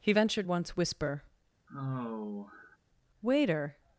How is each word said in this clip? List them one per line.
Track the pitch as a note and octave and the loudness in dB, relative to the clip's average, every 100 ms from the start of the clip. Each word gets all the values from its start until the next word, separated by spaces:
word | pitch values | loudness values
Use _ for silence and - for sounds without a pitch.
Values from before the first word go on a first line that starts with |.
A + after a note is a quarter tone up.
He | - | 4
ventured | G#3 A3 - | 4 4 0
once | F#3 F3 E3+ | 0 -2 -2
whisper, | - E3+ - C#3+ C#3+ - _ _ _ _ C#3+ C3+ C3 A#2 A2 G#2+ G2+ G2+ - - _ _ _ _ _ | -2 -2 0 -4 -6 -12 _ _ _ _ -8 -4 -4 -4 -6 -6 -8 -10 -18 -20 _ _ _ _ _
'Waiter! | A3 C#4 C4 D#3 D3 - _ | 0 2 4 0 -2 -8 _